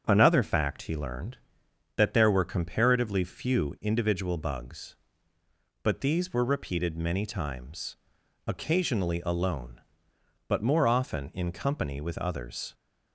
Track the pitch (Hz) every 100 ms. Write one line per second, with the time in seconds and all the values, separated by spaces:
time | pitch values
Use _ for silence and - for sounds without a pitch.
0 | - 101 135 165 - 85 71 - - 78
1 | 69 62 95 131 _ _ _ _ _ -
2 | 107 120 110 95 87 95 82 - 123 120
3 | 113 98 87 - 123 123 76 - 104 110
4 | 107 92 92 85 76 65 60 - - _
5 | _ _ _ _ _ _ _ _ 107 95
6 | 135 165 180 123 123 139 - 87 87 82
7 | 82 90 104 95 76 64 64 80 - -
8 | _ _ _ _ - - - 175 175 110
9 | 87 85 87 87 92 73 60 60 _ _
10 | _ _ _ _ _ 104 113 160 123 123
11 | 131 73 69 - 87 - 139 147 73 69
12 | 78 82 90 73 60 - - - _ _
13 | _